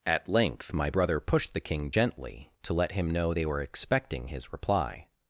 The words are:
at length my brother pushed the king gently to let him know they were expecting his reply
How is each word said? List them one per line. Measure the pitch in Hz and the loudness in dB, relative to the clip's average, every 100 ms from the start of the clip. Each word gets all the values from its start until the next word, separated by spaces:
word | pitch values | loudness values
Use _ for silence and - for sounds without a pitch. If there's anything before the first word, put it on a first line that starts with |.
at | - 80 - | 2 0 2
length | 107 101 58 - | 2 2 -2 -4
my | 78 73 | -2 0
brother | 95 87 76 | 2 2 0
pushed | - 156 - | 2 0 0
the | - | -6
king | - 78 73 | -4 -4 0
gently | 107 117 - 62 55 69 _ | 2 2 -2 -12 -14 -20 _
to | - | -2
let | 85 87 | 0 0
him | 92 85 | 0 0
know | 85 85 | 2 2
they | 82 78 | 0 0
were | 71 | -2
expecting | 71 - - 131 - 67 65 | -4 -4 0 0 0 -8 -8
his | 67 - | -10 -10
reply | - - 98 65 - - _ | -6 0 2 0 -6 -18 _